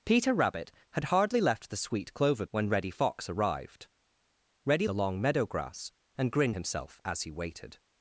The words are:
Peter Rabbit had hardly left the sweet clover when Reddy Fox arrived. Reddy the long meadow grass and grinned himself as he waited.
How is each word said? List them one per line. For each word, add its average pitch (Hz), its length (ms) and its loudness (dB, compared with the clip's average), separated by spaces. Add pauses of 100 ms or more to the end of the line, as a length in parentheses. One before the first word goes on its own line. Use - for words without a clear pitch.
Peter 240 280 4
Rabbit 113 380 0 (200)
had 143 140 -2
hardly 208 360 2
left 127 280 0
the 104 80 -6
sweet - 360 -4
clover 143 380 2
when 107 180 0
Reddy 98 220 0
Fox - 400 -2
arrived. 87 580 -2 (760)
Reddy 160 220 2
the 143 80 -2
long 95 260 0
meadow 135 260 0
grass - 460 -6 (260)
and 127 140 0
grinned 131 240 2
himself 85 540 -6
as 87 180 -4
he 82 80 -8
waited. 82 480 -10 (220)